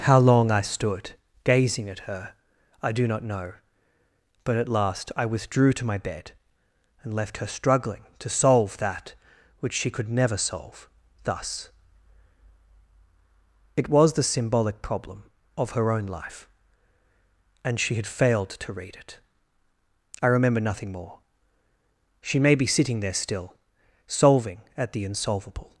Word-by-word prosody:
How 135 -2 +9
long 120 -3 +7
I 105 -1 +3
stood 100 -1 -3 0.3
gazing 125 -4 +3
at 95 -1 -12
her 95 -3 -9 0.5
I - - -1
do 120 +2 +1
not 110 0 -3
know, 95 -5 -8 0.9
but 125 -3 0
at 120 -1 0
last 100 -2 -2
I 120 - -1
withdrew 130 +4 +2
to 125 - -6
my 105 -3 -2
bed, - - -10 0.7
and 110 - -9
left 105 -1 -4
her - - -6
struggling 115 -1 0 0.2
to - - -4
solve 120 -7 +5
that - - -5 0.5
which - - -5
she - - -1
could 105 - -6
never 120 -3 +1
solve - - -5 0.3
thus. - - -5 2.1
It - - 0
was 150 +1 +7
the 145 -5 +2
symbolic 115 -4 0
problem 100 +3 -8 0.3
of 125 -1 -4
her 110 -1 +2
own 110 -3 -2
life, 95 -4 -12 1.1
and 120 -2 -2
she - - +1
had 110 -3 -5
failed 115 -7 +3
to - - -10
read - - -13
it. - - -19 1.0
I 125 - +2
remember 125 -2 +4
nothing 105 -1 -4
more. 90 -2 -14 1.0
She 140 - 0
may 145 +1 +7
be 135 - +1
sitting 125 -4 +2
there 95 -3 -1
still, 90 -4 -5 0.5
solving 125 -9 +4
at 125 -4 -4
the 105 -3 -4
insolvable. 100 0 -5
115 Hz, 145 wpm, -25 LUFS, 100-125 Hz, 2.1 s, How